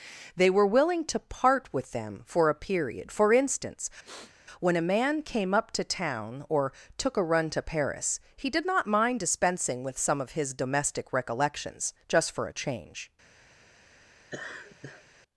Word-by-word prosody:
They 185 +1 +6
were 205 +2 +6
willing 300 - +4
to 225 - -2
part 255 +2 +2
with 130 -2 -4
them 110 -4 -8
for 160 +4 +3
a 150 - +2
period. 175 +1 -4
For 210 +1 +5
instance, 260 +2 +1 0.7
when 180 -1 +2
a 170 - +2
man 250 - +1
came 205 -9 -2
up 220 - +2
to 195 - -1
town 140 - -4
or 140 -4 +1 0.2
took 265 -5 -2
a 200 - +4
run 165 -1 +2
to - - -2
Paris, - - -2 0.2
he 275 - -4
did 330 +4 0
not 370 -1 +2
mind 225 +4 +2
dispensing 175 -6 +1
with 135 -1 -8
some 150 -4 +1
of 125 - -9
his 145 -5 -3
domestic 140 +2 -2
recollections, 130 +3 -2
just - - +3
for - - -5
a - - -13
change. - - -7
180 Hz, 155 wpm, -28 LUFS, 140-230 Hz, 0.7 s, They